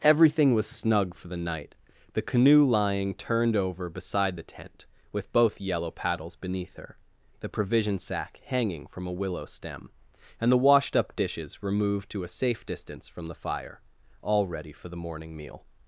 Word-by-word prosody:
Everything 150 -3 +7
was 110 -1 +2
snug 105 -6 +1
for 80 +1 -17
the 90 0 -6
night; 85 -3 -5 0.4
the - - -1
canoe 140 +4 +7
lying 100 -4 +2
turned 115 +3 +1
over 95 -3 -1
beside 95 +1 -1
the 80 - -11
tent, - - -15 0.3
with 100 -1 -5
both 120 -2 +4
yellow 85 -4 -2
paddles 85 0 -4
beneath 90 -1 -6
her; - - -14 0.4
the - - -5
provision 105 -1 0
sack - - -5
hanging 100 - -2
from 90 - -9
a 90 0 -5
willow 95 -2 -3
stem, - - -10 0.5
and 120 +2 +4
the 125 0 +4
washed 140 0 +6
up - - +1
dishes - - -4
removed 100 0 -1
to 100 -3 -5
a 90 - -6
safe 125 -3 -1
distance - - -9
from 85 -2 -9
the 80 - -8
fire, - - -6 0.4
all 105 -2 +2
ready 85 -2 -7
for 75 - -13
the 85 -1 -8
morning 80 -1 -8
meal. 75 -2 -12
100 Hz, 180 wpm, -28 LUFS, 85-115 Hz, 0.5 s, Everything